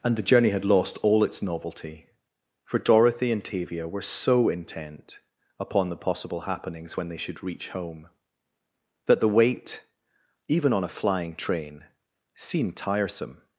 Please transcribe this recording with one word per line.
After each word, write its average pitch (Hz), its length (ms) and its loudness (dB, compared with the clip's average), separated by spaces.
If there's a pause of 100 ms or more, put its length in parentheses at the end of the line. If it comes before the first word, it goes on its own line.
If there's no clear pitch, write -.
And 120 120 2
the 107 80 -2
journey 120 260 6
had 101 160 0
lost 98 380 2
all 107 200 4
its - 180 0
novelty, 82 640 -8 (560)
for - 160 -2
Dorothy 117 540 4
and 107 120 -2
Tavia 85 440 -6
were 95 140 -6
so 123 460 2
intent 80 720 -6 (380)
upon 95 320 0
the 87 60 -4
possible 87 460 -4
happenings 85 560 -8
when 87 120 -4
they 82 100 -10
should - 240 -8
reach - 280 -8
home, 82 380 -8 (1000)
that 123 140 4
the 113 80 2
wait, 117 560 2 (640)
even 147 260 2
on 98 100 0
a 87 60 -6
flying 90 440 -2
train, 76 520 -6 (500)
seemed 117 400 0
tiresome. 98 680 -2 (180)